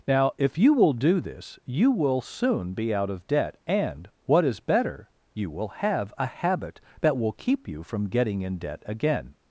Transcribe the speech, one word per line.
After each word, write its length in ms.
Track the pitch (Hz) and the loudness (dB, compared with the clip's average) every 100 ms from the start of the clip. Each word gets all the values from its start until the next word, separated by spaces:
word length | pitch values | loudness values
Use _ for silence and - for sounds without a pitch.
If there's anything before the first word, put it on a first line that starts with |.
| - | 2
Now, 240 | 135 135 - | 2 2 2
if 200 | 139 - | -2 4
you 160 | 247 | 4
will 200 | 285 180 | 6 4
do 280 | 120 139 190 | 4 2 2
this 380 | 95 67 - - | -2 -10 -16 -16
you 260 | - 127 262 | -6 2 2
will 300 | 233 143 131 | 4 2 0
soon 520 | - - 254 156 90 | -4 -2 0 0 -2
be 200 | 92 113 | -2 0
out 180 | 101 98 | 0 -2
of 160 | 95 - | -4 0
debt, 300 | 147 85 - - | 0 0 -6 -2
and, 420 | 202 139 73 90 _ | -2 -2 -6 -16 _
what 200 | - 160 | 2 2
is 140 | 156 110 | 2 -2
better, 500 | - 202 247 69 - _ _ | 0 0 0 -8 -18 _ _
you 180 | 107 92 | -6 -4
will 160 | 78 104 | -4 -6
have 440 | - 208 156 104 - | -4 -2 -2 -4 -4
a 80 | |
habit 560 | 131 - 175 190 80 - _ - | -6 -2 -2 -2 -4 -12 _ -2
that 160 | 156 131 | 0 0
will 160 | 113 | -2
keep 340 | - - 135 - | -2 -2 -2 -2
you 160 | 76 | -10
from 260 | 85 104 101 | -6 -4 0
getting 320 | 117 117 101 | 0 0 -2
in 160 | 92 92 | -4 -4
debt 240 | 80 78 - | -6 -8 -8
again. 480 | 110 151 120 65 - _ | -2 -2 -2 -6 -20 _